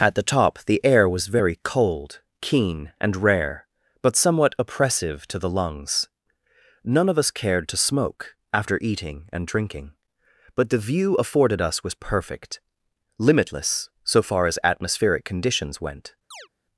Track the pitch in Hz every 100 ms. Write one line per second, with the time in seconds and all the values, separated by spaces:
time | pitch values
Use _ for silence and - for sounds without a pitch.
0 | 107 - - 139 95 - - 107 139 123
1 | 95 90 95 117 92 82 - 131 107 78
2 | 71 - _ _ - 143 98 80 73 _
3 | 104 92 104 95 73 71 _ _ _ _
4 | 127 - 180 165 147 - 117 - 135 -
5 | 85 73 - 95 90 92 87 73 71 -
6 | - _ _ _ _ _ _ _ - 135
7 | 190 156 135 - 107 90 78 87 - 139
8 | 107 - - _ _ 107 104 98 113 101
9 | 80 73 82 87 87 110 107 76 71 _
10 | _ _ _ _ _ - 117 123 104 165
11 | 190 185 - 147 127 98 85 - 92 -
12 | - 101 - - - - _ _ _ _
13 | _ - 113 151 95 73 - - - _
14 | - 117 - 95 87 - 87 87 85 -
15 | 107 85 - 92 123 - 73 69 78 71
16 | - _ _ - - _ _